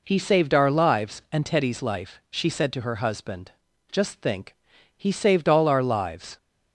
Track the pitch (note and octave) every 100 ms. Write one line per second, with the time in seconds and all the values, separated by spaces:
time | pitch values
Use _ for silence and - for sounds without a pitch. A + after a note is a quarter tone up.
0 | - G3 - F#3+ D3 D3+ C#3 D3+ E3 A2
1 | G#2+ - _ D#3 D3 D#3+ C3 A#2 B2 G2
2 | F#2+ - _ - E3+ - C#3+ B2+ A#2 A2
3 | A#2+ G#2 - F#2 F2+ _ _ _ _ -
4 | G3+ - C3+ F#2+ - _ _ _ _ _
5 | G3+ F#3 G#3+ F#3 D#3 D#3 D#3 C3+ B2+ G#2+
6 | F2+ E2 - - _ _ _